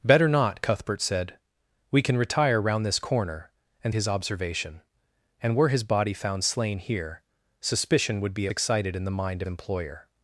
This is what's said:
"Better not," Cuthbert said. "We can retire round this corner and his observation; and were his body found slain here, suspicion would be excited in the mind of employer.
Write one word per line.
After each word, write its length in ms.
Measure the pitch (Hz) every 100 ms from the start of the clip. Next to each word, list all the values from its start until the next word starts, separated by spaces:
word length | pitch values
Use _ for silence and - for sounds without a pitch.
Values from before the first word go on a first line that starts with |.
"Better 240 | 117 147 160
not," 360 | 147 113 95
Cuthbert 360 | - 104 - 101
said. 380 | - 95 90 - _ _ _ _ _
"We 100 | 139
can 160 | 131 123
retire 440 | 120 - 147 113
round 240 | 104 110
this 120 | 107 -
corner 540 | - 127 90 80 - _ _ _
and 100 | 117
his 140 | 113 101
observation; 760 | 101 - 98 90 85 - 80 _ _ _ _ _ _
and 140 | 117
were 140 | 117 156
his 140 | 127
body 320 | 110 104 104
found 280 | 98 104 95
slain 360 | - - 110 101
here, 420 | - 104 80 80 _ _ _ _
suspicion 600 | - 117 - 160 - 104
would 120 | 101
be 140 | 98 98
excited 460 | 92 - 110 95 92
in 80 |
the 160 | 92 95
mind 240 | 95 92
of 60 |
employer. 640 | 92 90 - 92 80 69 - _